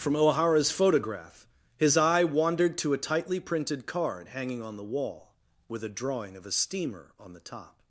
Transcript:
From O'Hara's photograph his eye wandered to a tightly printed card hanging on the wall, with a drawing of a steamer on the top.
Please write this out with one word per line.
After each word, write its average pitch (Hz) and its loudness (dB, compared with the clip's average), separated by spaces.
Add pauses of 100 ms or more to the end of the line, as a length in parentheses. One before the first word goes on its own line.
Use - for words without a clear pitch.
From 147 0
O'Hara's 151 4
photograph 110 0 (320)
his 147 4
eye 165 4
wandered 165 2
to 151 0
a 139 2
tightly 170 -2
printed 151 -4
card 101 -4
hanging 127 -6
on 110 -8
the 101 -10
wall, 107 -6 (340)
with 113 -6
a 110 -6
drawing 110 -6
of 92 -16
a 98 -8
steamer 107 -4
on 95 -18
the 87 -16
top. 98 -14 (140)